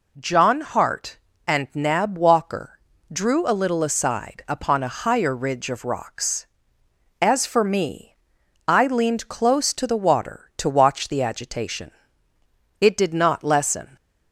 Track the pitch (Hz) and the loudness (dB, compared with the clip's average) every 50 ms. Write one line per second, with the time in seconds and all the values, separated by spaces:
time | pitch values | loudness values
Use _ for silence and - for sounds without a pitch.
0 | _ _ _ 143 127 - 175 170 170 208 254 302 294 - - 226 170 123 - - | _ _ _ -14 -8 0 4 4 6 6 4 2 -4 -4 0 0 0 0 -2 -6
1 | - - - _ _ _ _ _ _ - 156 143 139 - _ 147 143 151 156 170 | -10 -18 -20 _ _ _ _ _ _ -2 -2 -2 -2 -4 _ -2 0 0 0 0
2 | 202 214 196 170 170 165 165 160 - _ - - - - - _ _ _ _ _ | 0 -2 -2 2 6 6 6 6 4 _ -10 -10 -10 -14 -20 _ _ _ _ _
3 | _ _ - 165 190 233 262 330 349 285 214 190 190 180 175 165 156 147 - - | _ _ -10 -4 -2 0 0 0 0 0 0 0 0 0 0 0 -2 -2 -2 -2
4 | - 135 120 104 - - - - - - 147 - - - 143 139 131 123 - - | -2 -2 -2 -4 -8 -12 -18 -20 -10 -10 -10 -6 0 0 0 0 0 -4 -8 -6
5 | - 226 240 247 185 139 131 120 127 135 131 123 - - 123 - - 123 113 - | -2 -2 0 0 0 -2 -2 -2 -4 -4 -4 -6 -6 -8 -8 -6 -4 -6 -6 -6
6 | - - _ - - - - - - _ _ _ _ _ _ _ _ _ _ _ | -6 -16 _ -8 -6 -4 -4 -6 -8 _ _ _ _ _ _ _ _ _ _ _
7 | _ _ _ _ 170 202 262 262 - - - 240 214 196 196 202 175 127 82 - | _ _ _ _ 2 2 2 0 -2 -2 0 0 0 0 0 -2 -2 -4 -6 -14
8 | - _ _ _ _ _ _ _ _ _ _ _ _ - 165 202 247 277 262 233 | -20 _ _ _ _ _ _ _ _ _ _ _ _ 2 2 2 2 2 0 0
9 | 233 233 233 220 - _ - - 226 233 262 294 - - - - 208 202 233 214 | 0 0 -2 -4 -8 _ -6 0 2 2 2 2 0 -4 -4 -4 -4 -4 -2 0
10 | 196 175 147 123 - - 53 - - _ _ - - 151 139 139 131 139 - - | 2 2 2 2 0 -6 -14 -16 -20 _ _ -6 -4 0 4 4 4 4 4 0
11 | - - 147 139 127 113 117 - 120 _ - 120 113 - - - 90 - _ _ | -8 -6 -4 -2 -2 -2 -4 -8 -12 _ -8 -8 -8 -8 -8 -12 -12 -16 _ _
12 | _ _ _ _ _ _ _ _ _ _ _ _ _ _ _ _ 196 220 190 - | _ _ _ _ _ _ _ _ _ _ _ _ _ _ _ _ 2 2 4 4
13 | 196 170 160 165 170 165 151 - - 147 156 143 143 - - - - - 135 _ | 0 0 2 2 2 2 2 0 0 2 2 2 2 0 -6 -6 -8 -14 -20 _
14 | _ _ _ _ _ _ | _ _ _ _ _ _